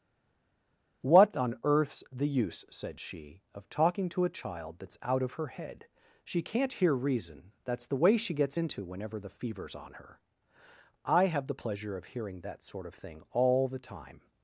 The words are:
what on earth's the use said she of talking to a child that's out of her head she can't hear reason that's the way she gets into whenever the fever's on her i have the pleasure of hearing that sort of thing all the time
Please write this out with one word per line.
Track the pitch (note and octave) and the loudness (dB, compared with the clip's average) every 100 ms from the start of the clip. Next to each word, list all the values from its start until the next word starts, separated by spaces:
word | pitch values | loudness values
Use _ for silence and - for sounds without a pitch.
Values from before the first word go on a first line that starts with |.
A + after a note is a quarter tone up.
| _ _ _ _ _ _ _ _ _ _ | _ _ _ _ _ _ _ _ _ _
what | C3+ F3 G#3 D3+ | 8 10 10 4
on | B2 A#2 | -2 0
earth's | D3 D3 D3 - - | 2 2 2 -4 -10
the | B2+ D3 | -4 0
use | C#3 F#2+ - - | 2 0 -2 -6
said | - F#2+ D2+ | -6 -6 -8
she | - E2+ D2 E2 _ | -10 -10 -12 -18 _
of | G2+ - | -16 -10
talking | - D3+ - F#3 | 2 2 2 -4
to | - F3+ | 0 -2
a | F3 | -2
child | G#2 E2+ D#2+ F2 | -8 -8 -10 -12
that's | - - | -16 -10
out | A#2+ C3 | -2 0
of | B2+ - | -2 -4
her | D3 | -8
head | - D#3 - - _ _ _ - | -8 -12 -12 -20 _ _ _ -4
she | F3+ | -4
can't | - A#3 C4+ | -2 -2 -2
hear | - F3+ | 2 2
reason | C3 C#3 B2 E2 D2 F2+ _ | 4 2 0 -2 -14 -20 _
that's | - B2 - | -6 -4 -2
the | C3 | 4
way | E3+ A3+ | 4 4
she | - | 0
gets | D3 C#3 - | 0 0 0
into | E3 - | -2 -4
whenever | F2 F#2 G#2 G#2+ | -8 -6 -6 -6
the | F#2+ | -10
fever's | - A#2+ G2 D#2+ - | -6 -6 -6 -8 -10
on | D2+ | -12
her | - - - _ _ _ _ - - _ _ - | -16 -20 -20 _ _ _ _ -20 -20 _ _ 2
i | E3 F#3+ | 4 4
have | D#3 C3+ | 2 -2
the | |
pleasure | C3+ A#2 G2+ G#2 F#2+ | -4 -4 -4 -4 -6
of | - | -8
hearing | B2 G#2 F#2 | -6 -6 -6
that | F#2+ F2 | -10 -10
sort | - G2 F2 | -10 -10 -10
of | |
thing | - F2+ D#2 - | -10 -14 -14 -4
all | A#2 B2+ B2+ C3 | 2 4 4 0
the | B2+ | -4
time | - F2+ C#2 - _ _ | -10 -12 -14 -18 _ _